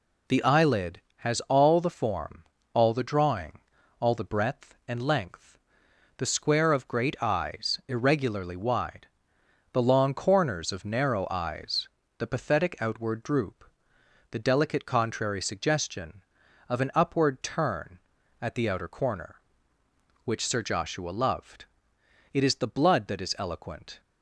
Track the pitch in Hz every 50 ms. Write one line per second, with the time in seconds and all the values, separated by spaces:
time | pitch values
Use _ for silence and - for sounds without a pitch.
0 | _ _ _ _ _ _ 131 123 - 123 139 156 165 151 123 101 90 87 85 -
1 | _ _ _ _ - 120 117 - - - 135 139 139 151 165 175 170 175 - -
2 | - 113 98 82 76 - - - _ _ _ _ _ _ _ 120 117 113 110 123
3 | 123 - 147 147 151 147 120 95 80 76 - - _ _ _ _ _ _ _ _
4 | 123 120 117 - 101 - 110 104 104 123 - _ - _ _ _ _ - 123 120
5 | 123 143 156 127 92 82 - - _ - _ _ _ _ _ _ _ _ _ _
6 | _ _ _ - 131 - - - - - 147 151 160 165 151 131 - - - 120
7 | 120 147 - - 120 110 98 85 78 76 - - - - - - _ - 127 117
8 | 113 135 156 147 135 123 104 101 92 87 90 90 101 120 123 107 87 78 - -
9 | - _ _ _ _ _ _ _ _ _ _ _ _ _ - 127 120 123 131 135
10 | 135 139 135 - - 185 190 196 175 131 98 82 82 - 101 92 - 101 107 120
11 | 143 139 117 98 92 - 92 90 85 80 78 - - - - - - - _ _
12 | _ _ _ _ - - - 123 - - 147 151 170 175 - - 113 110 110 -
13 | 113 113 113 113 _ - 147 139 104 90 - _ - _ _ _ _ _ _ _
14 | _ _ _ _ _ _ - 113 104 131 127 143 156 - - 143 - - 127 120
15 | 113 113 - - 113 104 101 95 - - 107 95 - 147 151 147 - - - -
16 | 87 80 - 98 _ _ _ _ _ _ _ _ _ - 123 123 135 135 - 160
17 | 170 - - 175 156 147 135 - - - - - 156 127 98 78 - - 90 -
18 | _ _ _ _ _ _ _ _ 120 117 - 127 117 107 95 90 85 - - -
19 | 139 127 107 87 80 - - _ _ _ _ _ _ _ _ _ _ _ _ _
20 | _ _ _ _ _ - 110 - - - - 120 101 - 104 87 80 - - -
21 | 90 87 92 104 131 123 87 - _ - - - - _ _ _ _ _ _ _
22 | _ _ _ _ _ _ - 139 135 135 - _ 131 113 _ - 143 180 180 131
23 | 104 - 104 90 95 - - - 98 87 82 - - 98 - - - - - -
24 | _ _ _ _